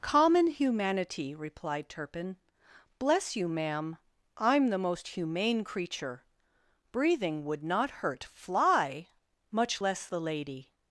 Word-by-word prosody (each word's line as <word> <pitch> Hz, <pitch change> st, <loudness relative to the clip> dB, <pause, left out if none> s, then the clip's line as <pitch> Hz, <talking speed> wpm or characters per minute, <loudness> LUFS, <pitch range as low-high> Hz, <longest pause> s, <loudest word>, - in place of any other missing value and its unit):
"Common 330 Hz, +4 st, +7 dB
humanity!" 195 Hz, -, 0 dB
replied 155 Hz, -1 st, -6 dB
Turpin: 170 Hz, +5 st, -8 dB, 0.6 s
"bless 305 Hz, +5 st, +2 dB
you, 185 Hz, -6 st, -1 dB
ma'am, 160 Hz, 0 st, -3 dB, 0.4 s
I'm 255 Hz, +4 st, +5 dB
the 190 Hz, -4 st, 0 dB
most 175 Hz, -1 st, -3 dB
humane 190 Hz, +7 st, 0 dB
creature 150 Hz, -11 st, -6 dB, 0.7 s
breathing 235 Hz, -, +1 dB
would 150 Hz, 0 st, -4 dB
not 215 Hz, -, +1 dB
hurt -, -, -3 dB
fly, 170 Hz, -, +2 dB, 0.4 s
much 230 Hz, 0 st, +1 dB
less 195 Hz, -2 st, -1 dB
the 175 Hz, -2 st, -5 dB
lady. 145 Hz, -4 st, -6 dB
180 Hz, 115 wpm, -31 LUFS, 155-235 Hz, 0.7 s, Common